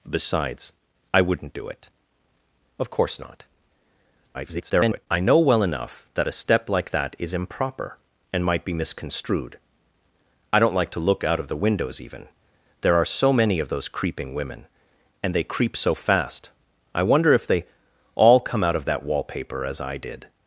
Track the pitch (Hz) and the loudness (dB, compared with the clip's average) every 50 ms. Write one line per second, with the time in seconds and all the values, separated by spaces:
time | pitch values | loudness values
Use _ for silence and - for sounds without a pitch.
0 | _ - 71 80 - - - 82 73 65 60 - - - _ _ _ _ _ _ | _ -4 -4 -4 -2 0 -2 -2 -2 -4 -6 -10 -12 -14 _ _ _ _ _ _
1 | _ _ - 95 92 87 90 76 - 71 _ - 53 - - _ - - _ _ | _ _ 4 4 4 4 0 -2 -4 -12 _ -10 -10 -10 -12 _ -18 -20 _ _
2 | _ _ _ _ _ _ _ _ _ _ _ _ _ _ _ - 131 - - - | _ _ _ _ _ _ _ _ _ _ _ _ _ _ _ -6 -6 -4 0 0
3 | 92 - - - - 62 - _ - _ _ _ _ _ _ _ _ _ _ _ | 0 0 -2 -10 -12 -16 -16 _ -20 _ _ _ _ _ _ _ _ _ _ _
4 | _ _ _ _ _ _ _ 65 69 - 80 87 - - - 87 113 113 107 - | _ _ _ _ _ _ _ -10 -10 -6 -8 -8 -4 2 2 4 4 4 2 -2
5 | _ _ 90 87 92 110 139 165 165 143 120 110 101 90 76 64 60 60 - - | _ _ -2 0 4 4 4 4 6 4 4 4 2 0 -2 -4 -6 -10 -12 -20
6 | _ _ _ - 73 76 - - - - 113 113 - - 101 92 87 - - 78 | _ _ _ -2 -2 0 -2 -4 2 2 2 2 2 0 -2 -2 0 0 -2 -2
7 | 71 67 - _ 87 82 90 90 90 - - - 135 131 - - - - - _ | -2 -4 -4 _ -6 -4 -2 -4 -4 -6 -4 -4 -4 -4 -4 -8 -10 -10 -10 _
8 | _ _ _ _ _ _ - 90 90 87 87 85 _ 87 85 80 80 - - - | _ _ _ _ _ _ -2 0 0 0 0 0 _ -4 -4 -2 -2 -4 -4 -8
9 | - 73 - - - - 101 82 64 60 - - _ _ _ _ _ _ _ _ | -8 -8 -8 -8 -4 -2 -2 -2 -2 -6 -14 -20 _ _ _ _ _ _ _ _
10 | _ _ _ _ _ _ _ _ _ _ - 107 113 110 87 92 87 - - 85 | _ _ _ _ _ _ _ _ _ _ 2 4 4 4 2 0 -2 -2 -2 0
11 | 82 92 98 - - 80 82 78 73 - 78 76 92 110 107 90 71 64 64 - | 2 2 2 2 0 -2 0 -2 -2 -6 -4 0 0 0 0 0 -2 -6 -6 -10
12 | 64 58 - 55 50 - _ _ _ _ _ _ _ _ _ _ - 92 87 85 | -12 -12 -14 -16 -16 -18 _ _ _ _ _ _ _ _ _ _ 2 2 4 4
13 | 82 - - - 139 135 135 120 113 107 95 82 76 - 73 71 - - - - | 2 0 0 2 2 4 4 4 2 2 2 -2 -2 -4 -4 -6 -6 -6 -6 -4
14 | - 87 - - 71 65 67 73 71 67 58 55 - _ _ _ _ _ _ _ | -4 -4 -4 -6 -10 -6 -6 -6 -6 -6 -8 -14 -18 _ _ _ _ _ _ _
15 | _ _ _ _ - 95 87 87 80 - - - 123 113 - - - 90 80 - | _ _ _ _ -6 0 0 0 -2 -2 -2 -2 -2 -2 -2 -2 0 0 0 0
16 | - - 98 90 71 64 - - - - _ _ _ _ _ _ _ _ _ 90 | 2 2 2 2 2 -4 -8 -10 -10 -16 _ _ _ _ _ _ _ _ _ -2
17 | 92 101 131 156 165 160 135 117 - - 98 87 - _ _ _ _ _ _ _ | 2 2 2 4 6 4 4 4 4 0 -2 -2 -2 _ _ _ _ _ _ _
18 | _ _ _ - 110 117 123 127 - - - 110 92 85 82 80 76 78 76 65 | _ _ _ 6 8 8 8 6 4 0 -2 0 0 0 0 0 -2 -2 -4 -4
19 | 71 73 73 71 - - - 69 65 _ 65 65 65 67 69 - 71 65 69 69 | -4 -2 -4 -4 -4 -4 -8 -10 -8 _ -6 -6 -6 -4 -4 -6 -6 -8 -8 -8
20 | 65 64 58 65 - - _ _ _ | -10 -12 -12 -12 -16 -20 _ _ _